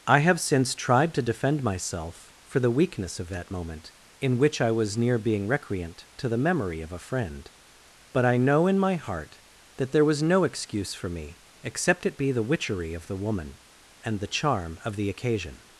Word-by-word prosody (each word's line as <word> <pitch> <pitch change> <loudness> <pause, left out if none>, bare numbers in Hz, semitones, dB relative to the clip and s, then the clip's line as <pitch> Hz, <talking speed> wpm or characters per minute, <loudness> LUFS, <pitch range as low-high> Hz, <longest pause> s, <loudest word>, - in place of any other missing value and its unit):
I 140 - +8
have 175 +3 +5
since 135 -6 +3
tried 135 +5 +3
to 145 - +1
defend 135 +5 0
myself 90 -6 -5
for - - -1
the 125 -2 +3
weakness 115 - 0
of 95 - -7
that 95 0 -9
moment 80 -4 -9 0.3
in 130 -3 +1
which 150 +1 +3
I 115 -2 +3
was 110 -2 0
near 120 +1 +2
being 105 -2 -1
recreant 95 - -4
to 130 - -3
the 115 - -1
memory 125 - 0
of 80 +2 -11
a 90 - -10
friend, 95 - -6 0.6
but 125 -1 +3
I 125 0 +5
know 145 +8 +5
in 195 0 +4
my 190 -1 +3
heart 105 - -8 0.4
that 135 -1 -3
there 155 -1 +6
was 155 0 +2
no 180 +2 +5
excuse 105 - -4
for 95 - -7
me 80 -4 -11 0.2
except 180 +4 +1
it 145 -7 -3
be 135 -1 0
the 120 -4 +1
witchery 105 - -2
of 85 -1 -10
the 100 - -6
woman 95 -8 -5 0.5
and 110 -3 -3
the 100 - -6
charm 95 - -1
of 110 -3 -6
the 105 -1 -1
occasion. 100 - -4
115 Hz, 200 wpm, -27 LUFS, 95-145 Hz, 0.6 s, I